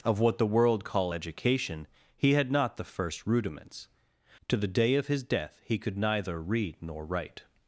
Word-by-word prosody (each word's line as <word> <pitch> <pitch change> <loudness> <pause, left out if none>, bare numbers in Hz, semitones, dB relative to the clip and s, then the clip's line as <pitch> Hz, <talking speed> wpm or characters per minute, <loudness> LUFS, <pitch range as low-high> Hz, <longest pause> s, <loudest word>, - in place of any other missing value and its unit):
Of 110 -2 +2
what 115 0 +4
the 115 - +3
world 115 -1 +4
call 95 -3 -1
education 85 - -1 0.3
he 140 0 +4
had 145 -2 +3
not 140 -4 +2
the - - -5
first 85 -2 -6
rudiments; 110 -10 -2 0.6
to - - +2
the 105 - -1
day 115 +7 +3
of 140 0 +1
his 145 -2 0
death 75 -11 -3
he 115 - -1
could 105 -1 -5
neither 100 -5 -1
read 100 -1 -2
nor 80 -2 -9
write. 90 +1 -5
105 Hz, 190 wpm, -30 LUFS, 85-120 Hz, 0.6 s, what